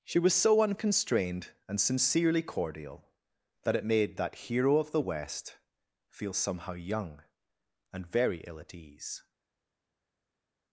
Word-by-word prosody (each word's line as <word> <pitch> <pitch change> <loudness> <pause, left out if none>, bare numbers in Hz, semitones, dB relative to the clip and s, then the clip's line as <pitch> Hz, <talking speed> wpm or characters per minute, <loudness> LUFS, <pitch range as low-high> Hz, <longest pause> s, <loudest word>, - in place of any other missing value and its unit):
She - - +1
was 180 +1 +5
so 220 +2 +6
unconstrained 190 - +1 0.2
and 100 +1 -4
sincerely 160 - +4
cordial, 80 - -7 0.6
that - - +1
it - - -2
made 110 -2 +1
that - - -4
hero 130 +5 +2
of 155 0 -2
the 155 - +2
west 75 - -5 0.5
feel 100 -3 -8
somehow 90 0 -2
young, 90 -3 -6 0.7
and 90 -1 -8
very 90 -3 0
ill 80 -3 -13
at 90 - -17
ease. 75 -3 -11
105 Hz, 130 wpm, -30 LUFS, -, 0.7 s, so